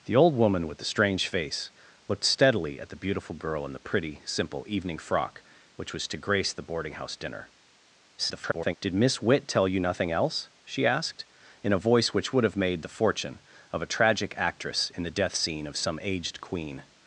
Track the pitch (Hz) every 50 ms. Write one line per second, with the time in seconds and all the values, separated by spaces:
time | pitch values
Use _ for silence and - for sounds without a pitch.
0 | _ - 101 127 160 175 143 117 117 104 95 87 85 78 71 - - - - -
1 | 107 101 95 87 - - - 92 78 71 - - - - _ - - - - _
2 | _ - 104 - - - - - 139 135 120 98 80 76 69 - - - - 80
3 | 90 95 98 90 - - 87 78 - 80 78 76 71 71 67 65 _ - - 101
4 | 80 78 73 - - - - - 92 76 - 69 - - 107 95 85 90 80 71
5 | - - 95 82 71 - - - _ - - - _ _ _ - 95 - - 80
6 | - - - 78 - 98 101 98 92 - - - 80 - 82 82 78 78 - -
7 | - 127 - - 139 131 113 104 - - _ _ _ _ _ _ _ _ _ _
8 | _ _ _ - - - - - - - - 101 - - 85 _ - 98 87 98
9 | 117 131 - - 101 110 135 - - - - 110 95 95 92 95 90 90 87 -
10 | 92 85 82 87 120 156 - - - - _ _ _ - - 135 131 120 123 151
11 | 160 - - - - _ _ _ - - - _ - 101 101 90 90 117 120 120
12 | 110 - - 101 90 - - 131 113 101 - 101 95 90 90 85 73 - - -
13 | 113 101 87 - - 73 64 - _ _ - - - _ - 82 82 - - -
14 | 113 113 110 - 104 92 - - 92 85 - - - 76 - - - - - -
15 | 87 85 80 98 95 87 - - - 87 80 76 76 73 73 - - 92 82 76
16 | - 101 95 90 73 - - - - - 95 87 78 73 69 67 - _ _ _
17 | _